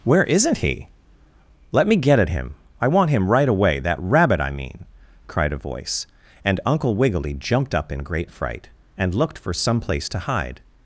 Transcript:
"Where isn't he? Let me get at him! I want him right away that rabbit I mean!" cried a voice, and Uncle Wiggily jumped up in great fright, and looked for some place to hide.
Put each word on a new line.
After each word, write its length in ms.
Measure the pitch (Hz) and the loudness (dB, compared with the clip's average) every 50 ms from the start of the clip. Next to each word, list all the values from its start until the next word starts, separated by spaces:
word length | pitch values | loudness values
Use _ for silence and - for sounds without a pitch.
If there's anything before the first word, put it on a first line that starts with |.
| - | 2
"Where 200 | 113 139 190 170 | 4 4 4 4
isn't 340 | - 143 202 240 339 - - | 2 2 2 2 0 0 0
he? 280 | - 73 64 64 - - _ _ _ _ - _ - _ _ _ _ _ - _ - - | 0 -2 -2 -4 -10 -18 _ _ _ _ -20 _ -20 _ _ _ _ _ -20 _ -14 -2
Let 160 | - 135 160 | 0 2 4
me 80 | 202 226 | 4 2
get 240 | 185 127 139 143 120 | 4 4 4 4 4
at 100 | 92 78 | 4 2
him! 260 | 87 69 64 62 - _ _ _ _ _ | 0 -4 -6 -8 -14 _ _ _ _ _
I 80 | 117 | -2
want 240 | 131 160 196 185 151 | 2 2 2 2 2
him 180 | 147 107 92 92 | 2 2 2 2
right 180 | 113 131 147 | 4 4 4
away 320 | 131 107 92 101 90 73 67 | 2 2 4 4 2 2 0
that 200 | 67 85 85 - | -2 -2 -2 -2
rabbit 420 | 85 92 120 156 170 127 98 76 | 0 2 4 4 6 4 2 0
I 80 | 69 69 | 0 -4
mean!" 360 | 69 69 67 64 - - - - - - - - - - - | -4 -8 -10 -10 -12 -16 -20 -20 -20 -20 -20 -20 -20 -20 -20
cried 260 | - - - 78 73 73 | -8 -2 -2 -2 0 -2
a 40 | |
voice, 500 | 69 - 71 62 62 - - - - - _ _ _ _ - - - - | -4 -6 -8 -10 -8 -8 -8 -8 -8 -8 _ _ _ _ -20 -20 -4 -2
and 160 | 101 95 90 - | 0 0 0 0
Uncle 300 | 120 147 156 143 127 104 | 0 0 0 0 0 2
Wiggily 380 | 98 135 131 92 80 71 73 71 | 2 2 2 0 -2 -4 -4 -8
jumped 400 | 69 - - 117 131 139 - - | -8 -2 0 0 0 0 0 -2
up 160 | 78 71 - | -4 -4 -4
in 80 | 73 69 | -8 -8
great 320 | 71 - 85 80 85 - | -6 -4 -4 -4 -4 -6
fright, 380 | - - 71 60 57 53 - - - _ _ _ _ | -8 -8 -8 -8 -8 -10 -14 -20 -20 _ _ _ _
and 160 | - 98 90 85 | -2 -2 0 0
looked 240 | 110 160 156 - | 0 -2 -2 -4
for 160 | - - 95 87 | -10 -8 -8 -6
some 260 | - - 120 117 117 | -4 -2 -2 -2 -2
place 300 | 110 - 82 73 - - | -2 -2 -4 -4 -4 -6
to 100 | - 95 | -8 -6
hide. 420 | - - 131 101 67 64 65 - - _ _ _ _ | -6 -4 -4 -4 -6 -6 -10 -16 -20 _ _ _ _